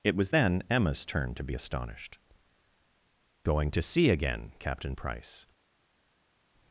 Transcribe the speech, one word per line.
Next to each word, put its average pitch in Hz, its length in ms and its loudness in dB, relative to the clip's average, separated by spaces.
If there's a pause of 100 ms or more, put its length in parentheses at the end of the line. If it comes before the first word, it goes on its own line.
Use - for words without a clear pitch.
It 101 120 4
was 98 160 2
then 95 420 4
Emma's 101 340 2
turn 64 300 -4
to - 80 -8
be 67 140 -6
astonished: - 640 -8 (1300)
"Going 76 280 2
to - 100 0
sea 165 280 4
again, 67 500 0
Captain 69 340 -6
Price? - 520 -10 (1300)